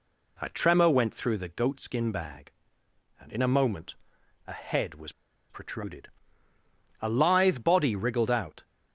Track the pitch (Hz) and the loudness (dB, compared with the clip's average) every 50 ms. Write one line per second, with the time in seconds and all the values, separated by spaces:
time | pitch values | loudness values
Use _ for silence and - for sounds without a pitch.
0 | _ _ _ _ _ _ _ - - - _ - - 170 175 175 170 170 143 127 | _ _ _ _ _ _ _ -12 -12 -8 _ 0 2 4 4 6 4 6 4 4
1 | 117 110 - - - 120 110 98 92 87 - - 120 131 143 - - - - 120 | 2 0 -4 -4 -2 -2 -2 -2 -4 -8 -4 -2 -2 -2 0 -2 -4 -4 -2 -2
2 | 117 113 101 90 82 76 71 67 69 - _ _ _ _ _ _ _ _ _ _ | -2 -2 -2 -4 -6 -8 -12 -16 -20 -20 _ _ _ _ _ _ _ _ _ _
3 | _ _ _ _ - - - 113 127 123 131 139 139 120 101 80 82 - - - | _ _ _ _ -18 -8 -4 -2 0 2 2 2 2 2 -2 -4 -10 -14 -20 -20
4 | - _ _ _ _ _ _ _ _ - 87 - - - - 143 110 87 76 76 | -20 _ _ _ _ _ _ _ _ -16 -14 -14 -8 -2 -2 -2 -2 -2 -8 -12
5 | 78 - - _ _ _ _ _ _ _ - - - - - 113 107 98 - 69 | -14 -14 -14 _ _ _ _ _ _ _ -20 -16 -14 -10 -8 -8 -6 -8 -8 -12
6 | - - _ _ _ _ _ _ _ _ _ _ _ _ _ _ _ _ _ _ | -16 -20 _ _ _ _ _ _ _ _ _ _ _ _ _ _ _ _ _ _
7 | - 110 113 123 151 170 185 185 190 190 156 123 110 165 180 180 151 127 104 95 | -4 -2 2 2 4 4 4 4 4 4 2 2 2 2 4 4 4 2 0 0
8 | 101 123 110 120 113 104 123 117 92 78 _ - - _ _ _ _ _ | -2 0 0 0 2 2 2 0 -2 -6 _ -18 -20 _ _ _ _ _